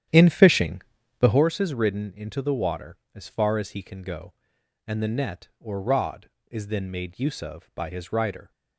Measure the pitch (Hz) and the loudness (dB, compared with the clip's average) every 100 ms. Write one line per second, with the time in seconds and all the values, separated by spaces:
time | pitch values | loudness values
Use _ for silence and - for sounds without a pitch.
0 | _ 160 175 - 185 - 82 90 _ _ | _ 8 8 8 6 6 -2 -6 _ _
1 | _ _ 120 117 165 - 190 123 110 98 | _ _ 4 4 2 0 -6 0 0 0
2 | 104 92 107 139 135 131 90 80 73 87 | -8 -10 -8 -6 -4 -2 -2 -4 -10 -18
3 | _ 101 - - 107 107 101 104 - 95 | _ -18 -12 -2 0 0 -4 -10 -12 -12
4 | 95 80 85 _ _ _ _ _ - 107 | -10 -10 -12 _ _ _ _ _ -8 -4
5 | 107 120 127 92 - _ 117 98 98 135 | -2 -2 -4 -8 -16 _ -10 -6 -2 -2
6 | 87 - - _ _ 113 101 104 95 92 | -2 -8 -20 _ _ -10 -6 -6 -4 -6
7 | 90 87 139 - 76 76 _ - 85 90 | -8 -6 -6 -4 -10 -12 _ -10 -8 -8
8 | 90 113 113 - - _ _ | -4 -2 -2 -6 -16 _ _